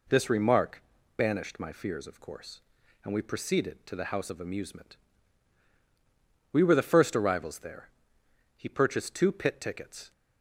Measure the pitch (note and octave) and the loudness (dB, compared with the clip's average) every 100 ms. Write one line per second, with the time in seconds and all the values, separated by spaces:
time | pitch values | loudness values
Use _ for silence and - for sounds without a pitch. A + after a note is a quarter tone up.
0 | _ C3 - A2 G#2+ A#2+ E2+ - _ _ | _ 0 2 2 4 4 2 -10 _ _
1 | _ - A2 G2+ - - E2 D#2 G#2 D#2 | _ -2 0 0 -8 -10 -12 -8 -8 -8
2 | - _ - - - - _ _ _ _ | -12 _ -16 -16 -16 -20 _ _ _ _
3 | G2+ G#2 - A2 - F#3 G2 - - F#2 | -6 -6 -4 -8 -2 -2 -2 -12 -12 -10
4 | F#2 G2+ - E2+ F2 G2 F2+ E2+ - - | -6 -6 -6 -10 -8 -8 -8 -14 -20 -20
5 | _ _ _ _ _ _ _ _ _ _ | _ _ _ _ _ _ _ _ _ _
6 | _ _ _ _ _ C#3+ F3 C#3+ - E3+ | _ _ _ _ _ 2 6 4 6 6
7 | D3+ A#2+ G2+ F2+ D#2 - E2+ - - _ | 6 2 0 0 -4 -12 -14 -16 -20 _
8 | _ _ _ _ _ _ C3 - C3+ - | _ _ _ _ _ _ -10 0 2 2
9 | - - F#3+ F#3+ D3 - A2 - - - | -6 0 0 2 -4 -2 -10 -10 -14 -18
10 | - _ _ _ | -20 _ _ _